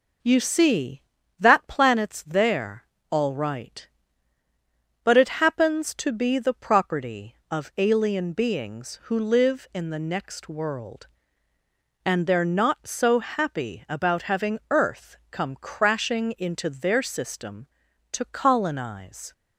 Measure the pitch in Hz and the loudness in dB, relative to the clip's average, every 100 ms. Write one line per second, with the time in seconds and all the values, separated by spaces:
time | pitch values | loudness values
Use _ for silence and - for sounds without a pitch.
0 | _ _ 240 254 - - 330 196 127 131 | _ _ 2 2 2 2 4 4 -2 -10
1 | _ _ _ _ 220 294 - - 269 233 | _ _ _ _ 6 6 4 2 4 4
2 | 214 - 151 175 226 170 104 101 _ _ | -2 -10 -2 2 2 0 -4 -12 _ _
3 | _ 156 143 135 147 135 - - - _ | _ 0 0 -2 -4 -4 -10 -18 -20 _
4 | _ _ _ _ _ _ _ _ _ _ | _ _ _ _ _ _ _ _ _ _
5 | - 240 262 - 320 - 320 311 311 - | 4 6 6 2 0 4 2 2 -6 -4
6 | 294 220 247 262 247 247 - 208 - 151 | -4 -2 0 0 -2 -4 2 2 2 -6
7 | 123 107 104 _ _ 160 - - 202 220 | -6 -10 -14 _ _ -6 -6 -2 2 2
8 | 214 196 180 165 240 175 107 110 - - | 0 -2 -4 -2 -2 -2 -6 -12 -14 -18
9 | - 226 214 240 254 262 - 185 165 156 | -4 -4 2 2 2 0 -10 -8 -6 -6
10 | 160 185 - - - 156 156 135 107 - | -4 -6 -8 -18 -12 -8 -6 -6 -10 -16
11 | - _ _ _ _ _ _ _ _ _ | -20 _ _ _ _ _ _ _ _ _
12 | - 180 175 180 175 175 240 302 - - | 0 0 2 2 2 2 0 -2 -10 0
13 | 240 240 - - 302 - 120 104 - 147 | 2 2 0 -4 -4 -4 -8 -10 -10 -2
14 | 180 175 - 190 214 220 _ 208 101 - | 0 -2 -2 -2 -2 -6 _ 0 0 -4
15 | - - _ - 147 135 - - 208 220 | -20 -20 _ -6 -6 -6 -16 0 2 2
16 | - 233 226 226 180 170 170 135 175 233 | -2 -2 -2 -4 -4 -4 -6 -4 0 0
17 | 254 - 123 - 110 101 127 _ _ _ | -2 -8 -8 -10 -12 -14 -18 _ _ _
18 | _ - 240 - 277 247 185 143 120 101 | _ -10 -10 0 2 4 0 -4 -8 -10
19 | 92 - - _ _ | -14 -16 -18 _ _